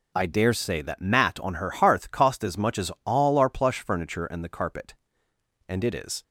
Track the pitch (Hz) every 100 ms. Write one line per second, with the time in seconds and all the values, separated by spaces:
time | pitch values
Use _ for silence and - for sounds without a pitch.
0 | _ 92 92 107 117 113 - 82 71 71
1 | 92 127 104 - 95 82 95 - 196 123
2 | - - 135 131 104 87 107 - 87 -
3 | - 127 143 143 131 - 131 - - 90
4 | 82 - 85 85 85 - 90 - - -
5 | _ _ _ _ _ _ - 95 117 76
6 | - - _